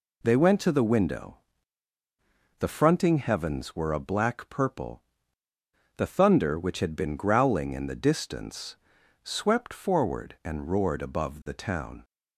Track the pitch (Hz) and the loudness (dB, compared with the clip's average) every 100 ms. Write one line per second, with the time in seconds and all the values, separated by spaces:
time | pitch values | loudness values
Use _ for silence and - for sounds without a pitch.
0 | _ _ 113 123 175 202 185 143 110 117 | _ _ 2 6 6 4 2 2 2 2
1 | 82 60 50 - _ _ _ _ _ _ | 2 -2 -10 -20 _ _ _ _ _ _
2 | _ _ _ _ _ _ 90 - 151 175 | _ _ _ _ _ _ -6 4 4 6
3 | 175 160 123 101 78 69 - - 80 76 | 4 2 2 0 0 -4 -6 -4 -2 -2
4 | 69 98 113 - - - 135 - 60 60 | -2 -2 -2 -4 -12 -4 -4 -4 -12 -12
5 | _ _ _ _ _ _ _ _ _ - | _ _ _ _ _ _ _ _ _ -6
6 | 120 - 202 165 78 78 90 - 87 78 | -4 4 6 6 2 -2 -4 -2 -4 -2
7 | 76 76 98 110 135 92 69 65 69 64 | -4 -2 2 2 4 0 -2 -6 -6 0
8 | 139 156 - 58 53 - - - _ _ | 0 0 -6 -10 -10 -12 -16 -18 _ _
9 | _ _ - - 208 233 - - - 180 | _ _ -10 -4 0 0 -2 -8 -2 0
10 | 107 62 - - 80 76 71 98 95 71 | 0 -2 -8 -12 -8 -6 -2 0 0 -2
11 | 69 80 73 73 73 71 - 87 60 60 | -4 -4 -6 -8 -12 -8 -6 -6 -6 -14
12 | - _ _ | -20 _ _